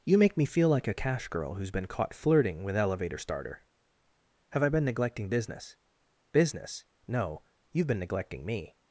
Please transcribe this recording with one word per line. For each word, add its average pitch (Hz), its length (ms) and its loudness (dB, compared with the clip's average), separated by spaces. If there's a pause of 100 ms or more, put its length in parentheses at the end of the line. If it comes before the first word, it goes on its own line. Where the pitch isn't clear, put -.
"You 190 140 6
make 208 180 6
me 151 100 4
feel 165 220 2
like 147 200 2
a 107 60 -2
cash 131 340 -4
girl 78 260 -4
who's 95 180 -6
been 95 160 -4
caught - 280 -4
flirting 113 500 2
with 98 120 -4
elevator 95 420 0
starter. - 500 -8 (840)
Have 139 120 0
I 143 60 2
been 151 160 2
neglecting 120 440 -2
business?" - 460 -4 (580)
"Business? - 520 0 (220)
No; 98 360 -4 (300)
you've 165 140 0
been 117 120 0
neglecting 90 460 -6
me!" 107 320 -6 (140)